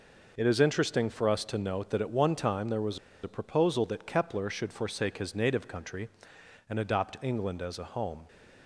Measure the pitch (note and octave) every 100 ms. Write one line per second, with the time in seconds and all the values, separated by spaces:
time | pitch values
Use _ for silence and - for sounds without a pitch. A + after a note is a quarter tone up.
0 | - - - - A#2 A#2 D3 - D3 C3
1 | A2+ - A2 G#2+ - A2 G2 F#2+ G2+ G#2
2 | G#2 A#2+ D3+ D#3+ A#2+ G2 A2 A2 G#2+ F#2+
3 | - - - - - D3+ E3+ B2 G#2+ G#2
4 | - E3 E3+ G#2 G2+ - G#2+ - G#2+ -
5 | G2+ - F#2+ G2+ A#2+ B2 - F2+ D#2+ F#2
6 | A2 - - - - - - A2 G#2 G2+
7 | F#2+ - C3 A#2 G2 F2+ F2 F2 E2+ A#2+
8 | G2+ D#2 D#2+ - - -